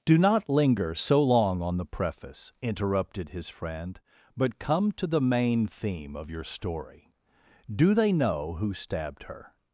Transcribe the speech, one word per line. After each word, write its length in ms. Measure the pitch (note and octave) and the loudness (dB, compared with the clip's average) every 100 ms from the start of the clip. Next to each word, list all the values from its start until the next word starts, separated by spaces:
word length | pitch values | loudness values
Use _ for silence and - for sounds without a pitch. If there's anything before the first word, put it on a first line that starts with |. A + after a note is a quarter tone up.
Do 120 | - D#3+ | 6 6
not 320 | F#3+ A3 - | 6 2 2
linger 460 | C#3 D3 G#2 E2 | 2 4 4 0
so 260 | D#2+ - C#3+ | -4 2 4
long 380 | C#3 A#2+ G2+ F2+ | 6 4 4 0
on 160 | F2 F2 | -2 -2
the 80 | |
preface," 640 | E2+ - F2 - - - - _ | -4 -4 -4 -4 -16 -16 -18 _
interrupted 680 | A#2+ G#2 G2+ G2 F#2 G2 D#2+ | -6 -2 0 0 -2 -6 -8
his 200 | F2+ E2 | -8 -10
friend," 500 | - E2 D#2+ F2 F#2 _ _ _ | -8 -8 -6 -8 -10 _ _ _
but 240 | - B2+ - | -4 -4 -4
come 320 | - D#3+ G#3 | -2 0 0
to 140 | - F3 | -2 -2
the 140 | D#3+ | 0
main 460 | B2+ B2 B2 A#2 G#2+ | 2 2 2 2 0
theme 480 | - G#2+ E2+ D2 | -2 -6 -6 -8
of 160 | D2 D#2+ | -10 -8
your 140 | E2 | -8
story. 680 | D#2 - F#2+ D#2+ C2+ C#2+ _ _ _ _ _ _ - | -10 -8 -6 -6 -10 -18 _ _ _ _ _ _ -10
Do 200 | G2+ F3 | 2 4
they 180 | G#3 G#3+ | 4 4
know 440 | F3 A#2+ D2+ D2+ E2+ | 2 2 0 -4 -4
who 180 | G#2 | -4
stabbed 500 | F#2+ - F2+ D2+ D2 | -6 -6 -6 -6 -10
her?" 300 | - - - _ _ | -14 -14 -16 _ _